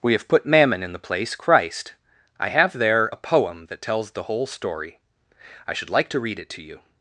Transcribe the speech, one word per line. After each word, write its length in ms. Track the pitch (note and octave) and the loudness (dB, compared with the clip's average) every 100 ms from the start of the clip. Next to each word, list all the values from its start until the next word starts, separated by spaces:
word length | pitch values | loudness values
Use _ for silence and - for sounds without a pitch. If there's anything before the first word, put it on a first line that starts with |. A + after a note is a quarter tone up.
We 120 | A#2+ | 2
have 140 | A2 - | 0 2
put 180 | D#3+ | 2
mammon 360 | - D#3 C#3 G2 | 4 4 6 2
in 120 | F#2 | -6
the 60 | F2+ | -10
place 360 | - F#2 A2 | -6 -6 -6
Christ. 600 | - - D3+ E2 - - - _ _ _ _ | -6 2 4 2 -10 -16 -20 _ _ _ _
I 80 | G2+ | 0
have 260 | D3 F#3 | 2 2
there 360 | C#3 A2 A2+ A2 | 2 2 4 2
a 80 | - | -4
poem 500 | - D#3+ F#2 E2 E2 | 2 2 2 -6 -14
that 120 | E2 | -12
tells 300 | - A2 G#2+ | -4 -4 -4
the 120 | G#2 | -10
whole 220 | F2+ A2 | -6 -6
story. 540 | C3 - G#2 D#2+ D#2 _ _ _ _ _ - - - | -6 -6 -6 -6 -10 _ _ _ _ _ -20 -16 -8
I 60 | |
should 160 | - - | -8 0
like 200 | G#2 - | 0 0
to 100 | C#3 | -4
read 200 | A2+ F#2 | -4 -8
it 100 | D#2+ | -12
to 100 | - | -16
you. 200 | D#2 D2 _ _ | -16 -18 _ _